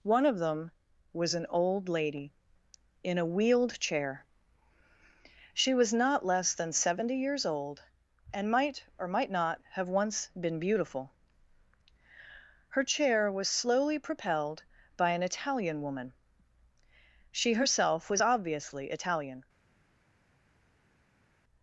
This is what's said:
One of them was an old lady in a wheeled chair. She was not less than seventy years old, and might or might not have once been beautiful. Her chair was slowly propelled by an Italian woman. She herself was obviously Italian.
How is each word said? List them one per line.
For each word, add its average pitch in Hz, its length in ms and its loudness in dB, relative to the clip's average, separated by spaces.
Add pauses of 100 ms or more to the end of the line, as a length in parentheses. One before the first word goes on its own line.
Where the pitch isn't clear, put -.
One 233 220 4
of 247 140 4
them 160 320 -2 (420)
was 170 220 0
an 165 100 -2
old 185 420 0
lady 147 460 -2 (680)
in 180 160 0
a 175 60 0
wheeled 226 540 2
chair. 143 460 -4 (1300)
She 262 220 2
was 233 180 4
not 254 320 2
less 185 300 2
than 165 160 -4
seventy 220 440 0
years 269 300 -2
old, 147 380 -4 (500)
and 202 160 -4
might 269 340 0 (140)
or 185 100 -8
might 208 220 -2
not 165 400 -2
have 185 200 -4
once 202 400 -2
been 170 300 -4
beautiful. 165 520 -2 (1600)
Her 269 140 0
chair 226 480 2
was 190 160 -4
slowly 277 520 2
propelled 160 640 -2 (340)
by 175 140 4
an 175 100 0
Italian 180 600 -2
woman. 135 300 -8 (1160)
She - 220 0
herself 185 560 2
was 208 140 2
obviously 165 720 0
Italian. 147 520 -4 (2250)